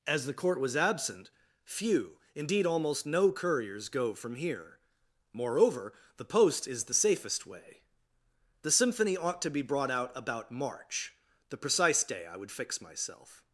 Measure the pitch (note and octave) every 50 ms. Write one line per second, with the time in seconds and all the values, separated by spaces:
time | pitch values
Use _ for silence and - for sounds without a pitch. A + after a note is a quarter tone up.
0 | _ - D3+ D3+ B2+ C#3 C#3 - - F3+ F3+ C3 C3+ C3 A#2+ D3 E3 G3+ A3 D#3+
1 | - - F#2+ F#2 F#2 - _ _ _ _ _ _ _ - - - G3 A#3 G3+ C#3
2 | G2 E2 - _ _ _ _ D3+ D3 C#3+ G3 G#3 F#3 E3+ E3 E3 D#3 D3 D3 -
3 | - D3 D3+ F3+ G3 F#3+ F#3+ - F3 F3 D#3+ C3 A2+ G2+ G2 G#2 G#2 - - C3+
4 | B2 A2+ G2+ - - A#2 A#2+ C3 E3 F3 B2+ F#2 D#2+ - - _ _ _ _ _
5 | _ _ _ _ _ _ - A2+ B2 A#2+ A#2+ D3+ A3 - C#3 A#2+ G2 G#2+ - -
6 | - _ _ - C3 - - A3 A3+ E3+ C#3 - - - B2+ A#2 - - B2 -
7 | - G#3+ F#3 - - G#2 - - - - G2 E2+ - - - - _ _ _ _
8 | _ _ _ _ _ _ _ _ _ _ _ _ - D#3 - - B3 B3 A#3 G#3+
9 | G#3+ G3+ F#3 F3+ E3 F3 E3+ F3 - E3 C#3+ C#3+ C3+ B2+ C#3+ C#3 C3+ C3 B2+ B2
10 | B2 B2+ - C3 A2+ B2+ A#2+ A2+ G#2+ - A#2 B2+ C#3+ B2 F2+ - - _ - -
11 | - - _ _ _ _ _ _ _ _ C#3+ - - C#3 - - F3+ E3 C#3+ -
12 | - - A#2+ F2+ E2+ E2+ E2+ F#2+ G2+ G#2+ - - B2+ - - - G2+ D#2+ D#2+ -
13 | - - E2+ - C2+ - - - _ _